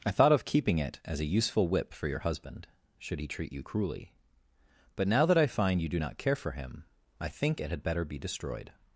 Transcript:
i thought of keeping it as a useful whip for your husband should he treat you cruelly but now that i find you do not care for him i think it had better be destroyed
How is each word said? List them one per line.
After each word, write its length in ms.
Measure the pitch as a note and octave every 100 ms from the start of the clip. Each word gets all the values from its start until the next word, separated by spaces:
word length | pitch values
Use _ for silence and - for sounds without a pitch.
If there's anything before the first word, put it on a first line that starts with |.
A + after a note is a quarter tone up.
i 80 | G#2
thought 200 | - C#3+
of 140 | C#3+
keeping 340 | - D3 C#3+ E2
it 200 | C#2 -
as 140 | - D2
a 60 |
useful 420 | D2+ G2+ A2+ - F2
whip 260 | F2+ -
for 140 | - D2+
your 120 | C#2
husband 480 | E2+ D#2 C#2+ C2 - _ _ _
should 220 | - D#2
he 80 | D2
treat 260 | - D#2+
you 80 | C#2
cruelly 540 | - - F#2+ G#1+ - _ _ _ _ _ _ _ _
but 120 | - F#2+
now 180 | A#2 D#3+
that 100 | E3
i 80 |
find 360 | D3 - F#2+ F#2
you 80 | D#2+
do 100 | E2
not 200 | D2+ -
care 200 | - C#3
for 160 | -
him 320 | C2 C#2 D#2+ - _ _ _
i 80 | D#2+
think 340 | - D3 D#3
it 120 | D2+
had 120 | D#2
better 220 | E2+ E2
be 140 | D#2 C#2+
destroyed 540 | - - C#2+ A1+ - _ _